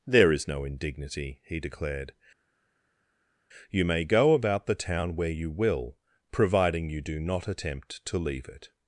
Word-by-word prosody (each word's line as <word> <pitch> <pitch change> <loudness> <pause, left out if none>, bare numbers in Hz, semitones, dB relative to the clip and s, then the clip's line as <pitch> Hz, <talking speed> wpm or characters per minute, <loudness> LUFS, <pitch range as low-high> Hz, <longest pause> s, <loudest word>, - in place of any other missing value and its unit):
"There - - +9
is 75 0 0
no 70 -2 -4
indignity," 70 -1 -7
he 80 - -6
declared. 70 -3 -6 1.6
"You 95 -2 +2
may 85 -1 +1
go 155 - +7
about 105 -8 +1
the - - +2
town 85 -2 -3
where 85 -2 -1
you 80 0 -5
will 75 - -1 0.3
providing 85 -5 +3
you 75 0 -6
do 75 +2 -6
not 90 +4 -3
attempt 80 -8 -7
to 95 - -2
leave 70 -6 -5
it. - - -17
80 Hz, 155 wpm, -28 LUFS, 70-90 Hz, 1.6 s, There